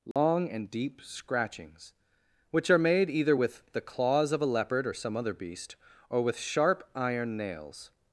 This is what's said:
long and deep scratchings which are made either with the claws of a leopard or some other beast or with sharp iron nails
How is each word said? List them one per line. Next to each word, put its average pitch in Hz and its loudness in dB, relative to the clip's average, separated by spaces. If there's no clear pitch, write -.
long 160 2
and 104 -6
deep 123 -4
scratchings - -6
which 160 2
are 175 8
made 175 4
either 151 4
with 123 0
the 117 -2
claws 139 0
of 151 0
a 143 2
leopard 127 0
or 104 -4
some 110 -6
other 113 -2
beast 87 -12
or 123 0
with 120 0
sharp - 0
iron 120 -2
nails 82 -8